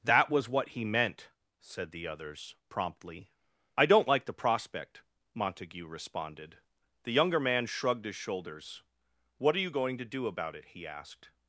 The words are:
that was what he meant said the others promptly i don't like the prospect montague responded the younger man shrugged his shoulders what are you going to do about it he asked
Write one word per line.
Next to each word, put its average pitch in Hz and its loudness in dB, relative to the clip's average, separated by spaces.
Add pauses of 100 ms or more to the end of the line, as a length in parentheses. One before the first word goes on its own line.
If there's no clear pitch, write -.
that 127 6
was 139 2
what 131 0
he 120 -6
meant 110 0 (300)
said 87 -10
the 85 -8
others 76 -10 (140)
promptly 87 -6 (460)
i 143 8
don't 190 6
like 135 4
the - -6
prospect - -2 (320)
montague 90 -4
responded 78 -10 (460)
the 120 -6
younger 160 4
man 123 2
shrugged 120 -2
his 101 -6
shoulders 85 -8 (560)
what 151 4
are 196 0
you 185 -2
going 131 -2
to 120 -8
do 123 -4
about 82 -4
it 78 -14
he 85 -14
asked - -14 (180)